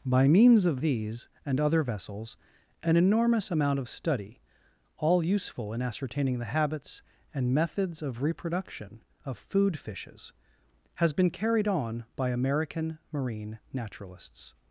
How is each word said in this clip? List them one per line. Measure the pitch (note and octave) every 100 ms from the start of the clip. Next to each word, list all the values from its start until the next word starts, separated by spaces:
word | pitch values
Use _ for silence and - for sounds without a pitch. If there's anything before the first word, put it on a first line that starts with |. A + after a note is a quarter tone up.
By | B2+ B2+ C3+
means | F3 B3 A3+
of | F3+ C3
these | D3+ A#2 G#2+ A#2 - _
and | - C3
other | D3+ D#3+
vessels | B2+ G#2 - G2+ A2+ - _ _ _ _
an | E3 E3
enormous | F#3 A3 A#3 A#3 -
amount | D#3+ C#3+ C#3
of | B2+
study, | - E3+ B2 G2+ - _ _ _ _ _ _
all | D#3 F3+
useful | E3 G3 - - G#2
in | A2+
ascertaining | B2+ - C3 C#3+ C3+ B2
the | G#2+
habits | D3 D3+ D3 - - _ _ _
and | C#3 B2
methods | C#3 E3 - F#3+ E3
of | C#3+ A#2
reproduction | D3 E3 E3+ F3 - - G2 A2 _ _ -
of | A#2
food | - G3 G3+ E3
fishes, | - G2 - - - _ _ _ _ _ _ -
has | E3
been | D3 F3+
carried | - A3+ A3+ G#3
on | F3+ A2+ A#2 A2+ -
by | B2+
American | B2 C3 C#3+ D#3 E3 D#3+ D#3 _
marine | D3 B2+ A2 G#2+ A2 _
naturalists. | C3 A2 - F#2+ F2 - - - _ _